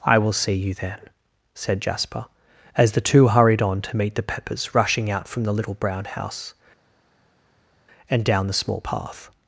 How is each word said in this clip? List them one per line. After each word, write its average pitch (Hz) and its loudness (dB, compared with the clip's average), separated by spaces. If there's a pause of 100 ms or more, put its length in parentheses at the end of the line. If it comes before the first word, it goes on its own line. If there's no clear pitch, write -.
"I 120 6
will 107 2
see - -2
you 95 -2
then," 92 -8 (540)
said - -4
Jasper, - -6 (500)
as 117 4
the - 0
two 135 6
hurried 113 4
on 98 0
to - -6
meet 104 -2
the 110 -2
Peppers - -8
rushing 110 0
out 98 -4
from 123 -4
the 107 0
little 104 -2
brown 98 -4
house, - -10 (1600)
and 117 2
down 98 2
the 98 -4
small - -4
path. - -10 (180)